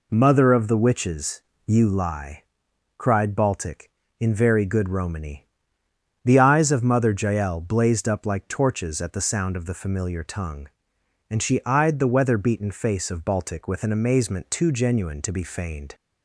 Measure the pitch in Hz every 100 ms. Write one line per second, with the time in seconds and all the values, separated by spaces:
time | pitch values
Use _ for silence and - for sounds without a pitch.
0 | _ 110 135 139 131 123 110 110 120 127
1 | 95 78 71 - _ _ - 110 113 95
2 | 87 73 71 78 _ _ _ _ _ -
3 | - 110 104 101 104 98 90 78 - _
4 | _ _ 113 104 117 110 98 110 92 95
5 | 90 80 76 73 _ _ _ _ _ _
6 | _ _ 123 131 131 151 147 139 123 120
7 | 117 98 104 104 98 85 87 110 117 113
8 | - 104 104 98 _ - 135 - 85 78
9 | 85 101 - 107 95 90 85 90 98 98
10 | 90 85 80 - 87 71 71 _ _ _
11 | _ _ _ 107 - 127 120 139 156 143
12 | 135 127 127 113 120 110 104 - 117 98
13 | - 87 104 95 - 82 - 92 110 107
14 | 117 131 117 95 - - 170 120 123 120
15 | 85 73 - 92 85 - 85 73 71 -
16 | _ _